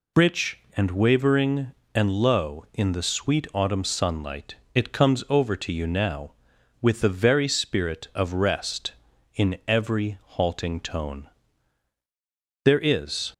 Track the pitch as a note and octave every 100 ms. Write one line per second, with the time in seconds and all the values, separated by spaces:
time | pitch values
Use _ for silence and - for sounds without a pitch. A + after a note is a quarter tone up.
0 | _ - E3+ - - - _ - G2 F#2
1 | A2+ B2+ C#3 C#3 C#3 C#3 B2+ - _ A2+
2 | G2+ G2 B2 A#2 D2+ D2+ - - G2+ F2+
3 | - - - D3+ - G2 G2 G2 F#2 -
4 | F2+ D#2+ D2 C#2+ - - _ B2 A2+ -
5 | C#3 B2+ - C#3+ A#2+ F#2+ - E2 E2 F2+
6 | G#2 C#2+ D2 _ _ _ _ _ A#2 A2
7 | G#2+ F#2 A#2 C#3+ C#3+ - - G2+ E2+ D#2+
8 | - - F2+ F2+ G2 D#2+ - - - -
9 | _ _ _ - G2 F2+ - A2+ G#2+ A2
10 | G#2 G2+ _ - F2 E2+ F2 E2+ - E2
11 | D2 C#2 C#2+ _ _ _ _ _ _ _
12 | _ _ _ _ _ _ - C#3+ D3+ G#2+
13 | C#2+ - -